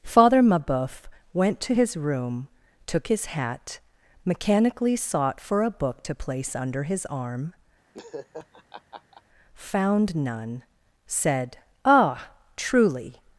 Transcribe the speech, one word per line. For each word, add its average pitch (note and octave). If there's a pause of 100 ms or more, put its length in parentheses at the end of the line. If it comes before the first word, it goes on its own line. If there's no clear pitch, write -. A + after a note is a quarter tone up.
Father A#3
Mabeuf D3 (300)
went F#3
to B3+
his A#3
room, C3 (380)
took -
his G#3+
hat, - (440)
mechanically A3+
sought C#3
for G3+
a A3+
book C3
to D3
place C3
under C3
his F#3
arm, B2+ (2000)
found G3+
none, A#2+ (440)
said: C3 (260)
"Ah! A3+ (280)
truly!" C3 (140)